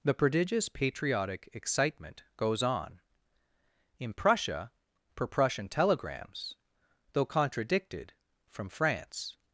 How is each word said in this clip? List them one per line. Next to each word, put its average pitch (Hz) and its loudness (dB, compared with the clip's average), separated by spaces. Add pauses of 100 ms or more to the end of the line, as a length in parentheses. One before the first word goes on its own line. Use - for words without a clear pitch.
The 143 2
prodigious 175 2
patriotic 117 -2
excitement - -2 (120)
goes 110 0
on. 120 -2 (1000)
In 117 -6
Prussia, 113 2 (420)
per 123 -2
Prussian 127 2
telegrams, - -2 (580)
though 139 2
contradicted 131 -2 (340)
from 98 -8
France. - -4 (180)